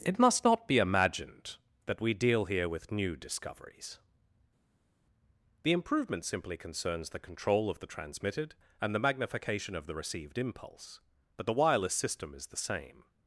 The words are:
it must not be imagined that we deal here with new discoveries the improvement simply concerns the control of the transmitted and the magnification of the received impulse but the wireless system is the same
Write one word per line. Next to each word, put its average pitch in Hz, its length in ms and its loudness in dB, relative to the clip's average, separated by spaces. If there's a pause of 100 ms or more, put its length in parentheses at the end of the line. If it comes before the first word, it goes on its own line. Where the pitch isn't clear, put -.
it 185 140 0
must 247 300 6
not 226 240 4
be 131 100 6
imagined 92 760 2 (300)
that - 140 -2
we 113 140 2
deal 117 300 4
here 87 240 0
with 82 240 -6
new 95 240 -2
discoveries - 800 -12 (1600)
the 156 80 2
improvement 175 540 0
simply 90 320 -4
concerns 85 520 -4
the - 100 -10
control 104 520 0
of - 80 -6
the 87 80 -12
transmitted 98 640 -6 (260)
and 107 160 -2
the 107 40 2
magnification 117 760 -2
of 78 120 -6
the 80 80 -6
received 78 420 -8
impulse - 640 -8 (360)
but - 100 -4
the 113 100 0
wireless 131 380 4
system - 400 -4
is 69 120 -14
the - 100 -12
same 73 480 -6 (220)